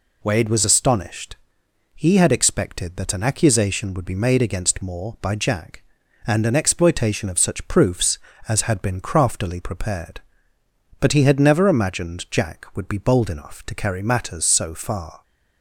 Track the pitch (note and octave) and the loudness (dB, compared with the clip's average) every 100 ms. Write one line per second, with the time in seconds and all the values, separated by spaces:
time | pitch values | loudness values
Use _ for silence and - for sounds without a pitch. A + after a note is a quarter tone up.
0 | _ _ G#2 A2 A2 A2+ G#2 - C#3 A#2 | _ _ 0 0 2 2 2 2 2 0
1 | E2 - - - _ _ _ _ _ - | -2 -14 -16 -18 _ _ _ _ _ -2
2 | D#3 G3 F3 B2 - - F#2+ - F2+ F2+ | 2 4 4 4 0 -2 -6 -8 -8 -6
3 | F#2+ F#2+ A#2 - D#3+ A#2 G2+ - G2 F#2 | -6 -2 -4 4 4 4 0 -2 -6 -8
4 | F2+ F#2 A#2+ B2+ A2+ F#2 F2+ - F#2 F2 | -6 -2 0 2 0 -2 -4 -4 -6 -8
5 | G#2 - F#2 G#2 - F#2+ - - _ _ | -10 -6 -4 -2 -2 -4 -8 -20 _ _
6 | _ _ - A2 A2 C3+ - - F3 - | _ _ -2 0 2 0 0 2 2 4
7 | A2 G#2 G2+ F2 - - - F#3 G#2+ F2 | -2 -2 -4 -2 -2 -2 0 4 4 2
8 | - - - _ - A2 - G#2 G2+ F#2 | -4 -4 -10 _ -4 -2 0 -2 -2 -6
9 | - E3 B2 - F#2 F2 - F#2+ - F#2 | 0 2 2 0 -6 -6 -8 -6 -4 -6
10 | E2 - _ _ _ _ _ _ _ - | -8 -16 _ _ _ _ _ _ _ -2
11 | C3+ D3 C3+ C#3 C#3+ D3+ G3 C3+ F#2+ - | 2 4 4 6 4 6 4 2 -2 -4
12 | E2+ F2 - - E2 D2+ - - F2 G#2 | -10 -10 -4 -2 -4 -8 -12 -12 -6 -2
13 | - B2+ G2+ D2+ - - - A2 G#2 F#2 | 2 2 2 -6 -10 -16 -12 -6 -6 -4
14 | G#2 B2 - E2+ - - F2 D#2+ - G#2 | -2 -2 -4 -4 0 0 -2 -8 -6 -6
15 | D#2 - _ _ _ _ | -8 -18 _ _ _ _